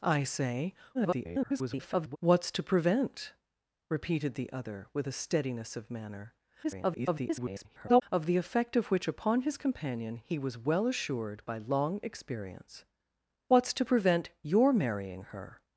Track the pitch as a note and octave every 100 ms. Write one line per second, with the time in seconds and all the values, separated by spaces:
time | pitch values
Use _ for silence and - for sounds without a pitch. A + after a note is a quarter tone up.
0 | F3 D3 C3+ - C3 A#2+ F3+ - - C4
1 | F#3 F3+ - C4+ B3+ C#4 C3 C3+ - F#3
2 | D3 C3 E3+ F3 - - - F#3 E3 A3+
3 | C4+ - - _ _ _ _ _ _ D#3
4 | - D#3+ C#3+ A#2 B2 C3 A2+ G2+ F#2 D3
5 | C3+ C3 - D#3+ C3 A#2+ A2 A#2+ G#2+ A#2
6 | G#2+ G2+ G#2+ _ _ _ D#4 F#2+ F#3+ E3
7 | B2+ D#3 E3 D#4 A#2+ G2 - - - B3
8 | - F3+ D#3 F3+ E3+ A#3 A#3+ B3 G#3 F#3
9 | - - G#3+ A#3+ C4 - C#4 - D3 A#2+
10 | A2+ A2+ _ D#3 C3+ A#2 A#2+ E3+ A#3 B3+
11 | - B2+ G#2+ G#2 - A2+ G#2+ C#3 C#3+ G#2
12 | A2 - - A#2 F#2+ - - - _ _
13 | _ _ _ _ _ B3 - - B3 B3
14 | F#3 E3+ - _ D3 G3 C4+ B3 B2+ G2+
15 | G2 F#2 G2+ G2 G2 - _